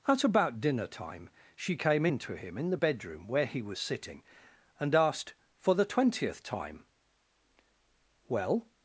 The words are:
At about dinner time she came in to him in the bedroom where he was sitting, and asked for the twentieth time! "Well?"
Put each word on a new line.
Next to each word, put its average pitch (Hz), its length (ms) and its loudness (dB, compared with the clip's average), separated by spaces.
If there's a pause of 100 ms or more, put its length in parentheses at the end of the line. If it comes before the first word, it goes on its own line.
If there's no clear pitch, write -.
At 269 160 4
about 180 360 4
dinner 120 280 0
time 87 420 -10 (260)
she - 200 -4
came 151 320 2
in 151 140 2
to - 160 -8
him 90 220 -10
in 165 140 -2
the 180 60 2
bedroom 95 540 -2
where 135 180 2
he 120 160 -6
was 101 180 -8
sitting, - 440 -8 (540)
and 147 160 0
asked 160 380 2 (240)
for - 180 2
the 190 120 4
twentieth 226 580 0
time! 78 420 -8 (1400)
"Well?" 123 400 -2 (160)